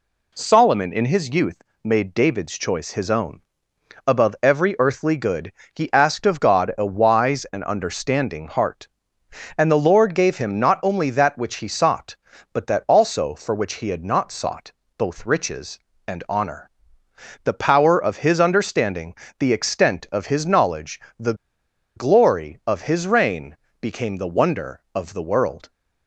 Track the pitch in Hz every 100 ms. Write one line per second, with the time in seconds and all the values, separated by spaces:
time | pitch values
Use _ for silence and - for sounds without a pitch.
0 | _ _ _ - - 214 240 110 92 101
1 | 120 190 135 156 110 - _ _ 110 110
2 | 95 113 147 110 80 - - 87 - -
3 | 95 110 85 - _ _ _ _ _ -
4 | - 123 110 104 131 143 190 - 131 -
5 | 156 156 110 85 - _ - - 160 135
6 | 147 - 208 160 123 95 92 - 101 95
7 | 113 113 127 139 - 98 - 101 87 -
8 | - 135 123 78 78 - 107 - - _
9 | _ _ _ - - - 156 151 147 202
10 | 220 170 185 - 113 101 127 190 196 196
11 | 147 123 143 - 117 - 107 - 160 -
12 | - - _ - _ 120 - 101 - 175
13 | 220 - 73 76 - 104 98 - 107 85
14 | 90 143 - - - - - _ _ -
15 | 101 - 110 165 - 69 - - _ _
16 | - 87 - 101 98 71 - _ _ _
17 | _ _ - - - - - 143 151 175
18 | 104 101 151 170 170 190 196 - 107 87
19 | 82 - - _ 135 113 - - 160 90
20 | - 101 - 143 156 190 98 78 78 -
21 | - _ 113 110 _ _ _ _ _ _
22 | 123 214 214 92 78 - - 98 - 170
23 | 180 233 143 85 71 80 _ _ 117 -
24 | 113 95 92 90 165 117 67 - _ 98
25 | 87 95 80 110 101 - - _ _ _